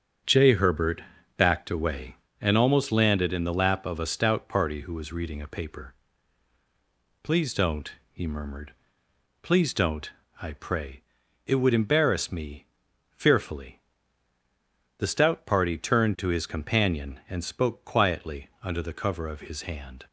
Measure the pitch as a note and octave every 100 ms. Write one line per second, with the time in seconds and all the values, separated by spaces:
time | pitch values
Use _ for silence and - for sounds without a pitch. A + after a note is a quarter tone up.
0 | _ _ - C3+ C3+ G2+ F#2 E2 E2 E2
1 | - - _ - F2+ E2+ - E2+ D#2+ C#2
2 | B1+ - _ _ G#2 G#2+ B2+ C#3+ - A2
3 | A2 G2+ F2+ F2+ E2+ F2 F#2 F#2+ F2+ E2
4 | D#2+ - A2 A2 _ G2+ D#2+ D2+ D2 E2
5 | D2+ E2+ E2 D2 D2 - D#2+ - C2+ _
6 | _ _ _ _ _ _ _ _ _ _
7 | _ _ - E3+ C#3+ - F2 D2+ C#2 -
8 | _ - E2+ D2+ D2 C#2+ D2+ _ _ _
9 | _ _ _ _ - F3+ D#3 - E2+ D#2
10 | - - _ - E2 D2+ - E2+ C#2+ C2+
11 | _ _ _ _ - C3+ B2+ A#2 G#2 D3+
12 | D3 F2+ - F2 D2+ D2 _ _ _ _
13 | _ _ D3+ B2 - D2 C2 - _ _
14 | _ _ _ _ _ _ _ _ _ _
15 | G#2 - D#3 E3 - G2 F2 E2 - A#2+
16 | A2 G2+ F#2 E2+ - D#2+ D2+ A2+ G2+ D#2
17 | C#2 C2+ - F2+ E2 - B2 - - A#2+
18 | G2 D#2+ E2 C#2+ C2 _ F#2+ E2+ E2 -
19 | G#2 F2+ D#2+ D2 - D#2+ - D2+ C2+ C2
20 | -